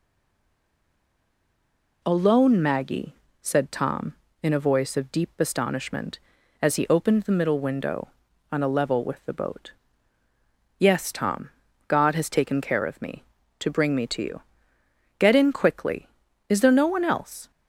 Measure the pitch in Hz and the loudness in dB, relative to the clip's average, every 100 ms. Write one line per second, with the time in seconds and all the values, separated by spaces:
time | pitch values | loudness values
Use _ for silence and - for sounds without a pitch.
0 | _ _ _ _ _ _ _ _ _ _ | _ _ _ _ _ _ _ _ _ _
1 | _ _ _ _ _ _ _ _ _ _ | _ _ _ _ _ _ _ _ _ _
2 | - 175 190 240 269 214 147 135 135 - | -2 2 4 6 6 4 2 0 -2 -8
3 | - _ _ _ - 147 135 - 139 - | -8 _ _ _ 0 0 0 -2 -2 -2
4 | 156 - _ _ 160 151 143 135 131 147 | -8 -12 _ _ -2 0 2 0 0 -6
5 | 135 160 170 _ 165 - 123 135 - - | -4 -6 -6 _ -4 -2 -4 -6 -8 -10
6 | - - _ _ _ _ 156 - - 165 | -10 -14 _ _ _ _ -2 -2 0 0
7 | 220 220 202 185 160 147 135 135 139 - | 2 0 0 0 0 -2 -2 -4 -6 -8
8 | - _ _ _ _ 147 139 139 139 127 | -10 _ _ _ _ -4 0 0 0 -2
9 | 123 135 - - 50 - - _ _ _ | -2 -8 -10 -8 -8 -10 -18 _ _ _
10 | _ _ _ _ _ _ _ _ 196 185 | _ _ _ _ _ _ _ _ 2 4
11 | - - 104 - - _ _ _ _ 147 | -4 -6 -4 -4 -12 _ _ _ _ 2
12 | 147 156 151 - 139 139 - 113 85 - | 2 2 -2 -2 0 -4 -2 -2 -2 -8
13 | - - _ _ _ _ 151 151 151 135 | -14 -14 _ _ _ _ -4 -2 0 -2
14 | 117 - 107 50 _ _ _ _ _ _ | -4 -6 -8 -10 _ _ _ _ _ _
15 | _ _ 202 269 277 - 180 - - - | _ _ 4 6 4 2 0 0 -6 -6
16 | - _ _ _ _ 202 254 254 311 381 | -12 _ _ _ _ 4 6 6 2 0
17 | 339 - - - - _ | -2 -4 -6 -20 -20 _